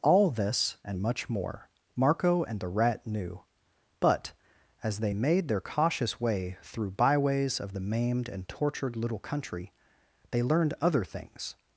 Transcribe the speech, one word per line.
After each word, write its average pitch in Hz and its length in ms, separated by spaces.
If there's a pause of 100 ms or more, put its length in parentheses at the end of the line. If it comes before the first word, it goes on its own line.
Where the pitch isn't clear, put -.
All 180 300
this 107 520
and 101 160
much 110 300
more 101 400 (260)
Marco 165 480
and 107 160
The 92 80
Rat 107 380
knew, 104 380 (560)
but, - 340 (500)
as 107 160
they 107 140
made 147 360
their 104 120
cautious - 640
way 95 420
through 101 300
byways 139 680
of 98 140
the 95 80
maimed 120 480
and 98 200
tortured 139 480
little 113 220
country, 98 540 (580)
they 120 120
learned 156 380
other 156 240
things. - 520 (220)